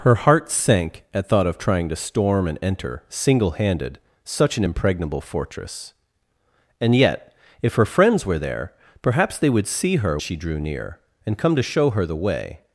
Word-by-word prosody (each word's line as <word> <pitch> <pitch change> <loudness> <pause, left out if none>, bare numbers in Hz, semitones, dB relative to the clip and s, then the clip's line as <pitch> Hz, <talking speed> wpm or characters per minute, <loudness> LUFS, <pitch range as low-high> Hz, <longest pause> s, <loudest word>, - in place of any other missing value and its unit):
Her 120 -1 +6
heart 150 +7 +4
sank 95 - +2
at 100 -2 -3
thought 100 -4 +4
of 85 - -3
trying 90 -5 0
to 80 - -4
storm 100 +2 0
and 75 -2 -5
enter, 95 -10 -5
single 125 -9 +2
handed, 95 -3 -3 0.2
such 145 -2 +1
an 105 - +1
impregnable 85 -5 -1
fortress. - - -9 0.9
And 120 +1 +4
yet, 135 - +3 0.3
if 120 - 0
her 115 - +6
friends 190 - +4
were 90 -5 -1
there, 70 -4 -6 0.3
perhaps - - +1
they 150 - +3
would 105 -5 +1
see 185 - +1
her 75 - -1
she 90 +4 -5
drew 80 -1 -6
near 75 -1 -7 0.3
and 110 - -2
come 165 +9 +2
to 125 - +2
show 145 +4 +2
her 105 -7 -1
the 80 -1 -6
way. 100 +6 -4
100 Hz, 185 wpm, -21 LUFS, 85-125 Hz, 0.9 s, Her